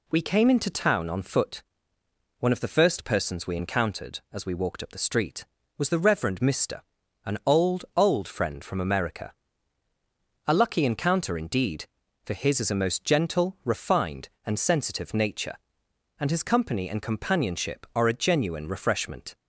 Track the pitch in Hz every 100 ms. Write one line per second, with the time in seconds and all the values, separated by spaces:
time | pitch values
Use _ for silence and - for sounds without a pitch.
0 | _ 165 160 202 240 247 - - 160 107
1 | 82 90 92 - - - _ _ _ _
2 | _ _ _ _ 123 123 113 - 175 -
3 | - 104 - 87 - 87 90 123 113 95
4 | 62 - _ 104 - 87 90 - - -
5 | - 120 82 - - _ _ - 143 165
6 | 196 208 107 92 131 135 - - _ _
7 | _ _ - 104 - 156 180 180 - -
8 | 202 123 90 - 82 71 - 95 92 98
9 | 85 - - _ _ _ _ _ _ _
10 | _ _ _ _ - 165 226 - 135 110
11 | 175 185 - 85 80 127 120 78 - _
12 | _ _ - 95 139 131 107 101 95 -
13 | - 147 165 - 180 - 123 110 - 180
14 | 90 69 - _ - 107 - 165 - -
15 | 87 110 107 - - - _ _ _ _
16 | _ _ 143 165 - 247 240 104 90 104
17 | - 110 - 190 107 85 - - - 117
18 | 117 117 - 170 98 78 78 92 - 101
19 | - 67 - -